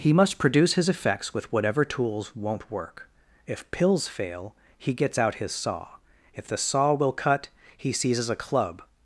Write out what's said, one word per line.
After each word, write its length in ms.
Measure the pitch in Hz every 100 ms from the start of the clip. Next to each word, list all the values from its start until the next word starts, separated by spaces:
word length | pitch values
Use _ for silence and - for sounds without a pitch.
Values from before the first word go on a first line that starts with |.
He 120 | 151
must 260 | 160 196 -
produce 340 | 143 147 175
his 160 | - 175
effects 420 | 175 113 98 -
with 220 | 110 -
whatever 320 | 113 104 123
tools 500 | 143 - 120 107 101
won't 360 | 117 104 107 -
work. 360 | 101 80 - - _ _ _
If 240 | - 113 -
pills 380 | - 180 185 -
fail, 480 | - 90 87 101 _ _
he 200 | _ -
gets 240 | 123 139 -
out 160 | 113
his 160 | - 101
saw. 380 | - 113 87 - - _ _ _
If 140 | - -
the 100 | 107
saw 380 | - 135 143
will 160 | 147 139
cut, 380 | - 151 139 - _ - _
he 160 | 139
seizes 340 | 117 127 120 117
a 80 |
club.... 460 | 110 - 135 95 85 - _